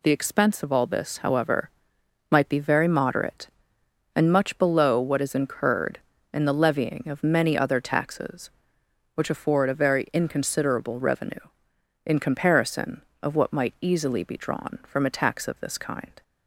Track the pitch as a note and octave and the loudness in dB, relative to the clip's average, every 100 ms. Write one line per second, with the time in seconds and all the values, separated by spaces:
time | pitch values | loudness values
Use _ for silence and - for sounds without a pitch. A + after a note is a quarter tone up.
0 | D#3 D3 - - G#3 - C#3+ C3+ A#2+ G2 | 2 2 0 2 2 0 -2 0 0 -2
1 | - - - B2+ A#2 - - _ _ _ | -4 -6 -2 0 0 -2 -4 _ _ _
2 | _ _ _ D3+ C#3+ C#3+ C#3+ D3+ E3+ D#3 | _ _ _ 2 4 -2 2 2 4 2
3 | C3 - - _ - _ _ _ _ _ | 2 0 -4 _ -18 _ _ _ _ _
4 | _ - E3 F#3 G3+ - F3+ E3 C#3+ A#2+ | _ 2 4 4 2 0 2 4 4 2
5 | B2+ C3+ C#3 C3+ C3+ - C#3+ G2+ - - | 0 -2 -2 -2 -4 -2 0 0 -2 -8
6 | _ _ _ D3+ D3 C#3+ D#3+ D3 A#2 - | _ _ _ -2 0 4 2 2 -4 -6
7 | - C#3+ D3+ D#3+ E3 D3 C3+ B2+ - - | -10 -4 0 2 2 0 0 0 0 -4
8 | - - - - - _ _ _ _ _ | -4 -12 -12 -14 -20 _ _ _ _ _
9 | _ - D#3 D#3 - C#3+ C3 C3+ C#3+ C3+ | _ -6 -4 -2 0 2 0 0 2 2
10 | - E3+ E3 D3 C#3 - C#3+ B2 - A#2+ | 0 -2 0 -2 -2 0 0 0 -2 -2
11 | C3 B2+ - - - _ _ _ _ _ | -2 -2 -6 -12 -16 _ _ _ _ _
12 | - D3+ - C3 F3+ D3+ G#2+ - - - | -2 0 0 2 4 4 2 -4 -8 -10
13 | _ _ D3 D3+ - D3 B2 _ F3+ F3 | _ _ -4 0 0 0 -4 _ -2 0
14 | D3 A#2 - - - - - - - C#3 | 0 -2 -4 -8 -8 -8 -8 -14 -6 -2
15 | C3+ - C#3 - - - - - - - | -2 0 -2 -2 -8 -8 -10 -10 -10 -10
16 | - - _ _ | -14 -20 _ _